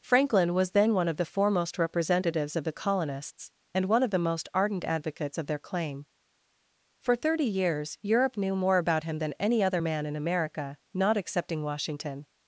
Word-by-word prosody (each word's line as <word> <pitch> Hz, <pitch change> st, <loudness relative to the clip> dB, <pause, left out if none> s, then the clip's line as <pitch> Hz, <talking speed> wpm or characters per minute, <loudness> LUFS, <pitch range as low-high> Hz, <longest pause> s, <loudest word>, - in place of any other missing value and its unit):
Franklin 230 Hz, -10 st, +4 dB
was 185 Hz, 0 st, +2 dB
then 210 Hz, +3 st, +5 dB
one 180 Hz, -4 st, +2 dB
of 165 Hz, -3 st, -1 dB
the 175 Hz, -, 0 dB
foremost 195 Hz, -2 st, +1 dB
representatives 170 Hz, -2 st, +1 dB
of 165 Hz, -, -1 dB
the 160 Hz, -, -3 dB
colonists, 155 Hz, -9 st, -3 dB, 0.2 s
and 190 Hz, 0 st, +1 dB
one 225 Hz, +6 st, +4 dB
of 250 Hz, -, 0 dB
the 185 Hz, -, +2 dB
most 165 Hz, -1 st, -1 dB
ardent 195 Hz, 0 st, +1 dB
advocates 155 Hz, -2 st, -3 dB
of 160 Hz, -3 st, -4 dB
their 150 Hz, -1 st, -2 dB
claim. 145 Hz, -4 st, -5 dB, 0.9 s
For 245 Hz, -1 st, +2 dB
thirty 310 Hz, +4 st, +1 dB
years 180 Hz, -, -1 dB
Europe 240 Hz, +5 st, +2 dB
knew 195 Hz, -2 st, -1 dB
more 190 Hz, 0 st, +3 dB
about 160 Hz, -3 st, +1 dB
him 160 Hz, -1 st, -4 dB
than 155 Hz, -2 st, -2 dB
any 215 Hz, +2 st, +3 dB
other 185 Hz, -2 st, +2 dB
man 160 Hz, -2 st, -1 dB
in 150 Hz, 0 st, -5 dB
America, 155 Hz, -3 st, -3 dB
not 195 Hz, +3 st, +3 dB
excepting 175 Hz, -5 st, -2 dB
Washington. 150 Hz, -1 st, -5 dB
175 Hz, 185 wpm, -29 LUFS, 155-195 Hz, 0.9 s, then